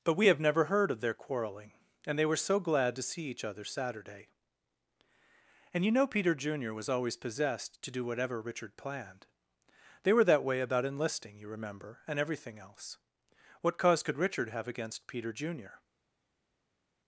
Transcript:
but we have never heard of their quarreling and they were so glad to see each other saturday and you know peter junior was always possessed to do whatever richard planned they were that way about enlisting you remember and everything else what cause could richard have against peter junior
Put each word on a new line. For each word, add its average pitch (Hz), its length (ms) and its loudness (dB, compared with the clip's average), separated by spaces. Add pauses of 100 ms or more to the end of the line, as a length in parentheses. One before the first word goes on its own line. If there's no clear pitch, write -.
but 170 100 4
we 202 140 6
have 165 120 8
never 151 260 4
heard 196 240 2
of 120 100 0
their 113 140 0
quarreling 107 600 -6 (320)
and 147 120 -2
they 156 80 4
were 156 120 2
so 196 220 0
glad 143 360 2
to 127 80 -6
see 165 220 -8
each 127 180 -6
other 104 200 -6
saturday 107 680 -8 (1400)
and 175 120 2
you 214 60 4
know 262 160 6
peter 185 260 2
junior 139 400 -2
was 107 160 -6
always 123 260 0
possessed 123 680 -4
to 135 80 -10
do 123 120 -4
whatever 120 380 -2
richard 113 360 -8
planned 113 500 -12 (760)
they 196 100 6
were 233 100 8
that 156 200 8
way 131 160 0
about 127 260 0
enlisting 139 520 -4
you 104 100 -14
remember 107 600 -10
and 151 100 -4
everything 143 400 -4
else 101 400 -16 (640)
what 165 160 0
cause 175 240 6
could 135 160 -4
richard 143 320 -2
have 113 180 -6
against 113 400 -8
peter 117 240 -6
junior 127 500 -8 (1300)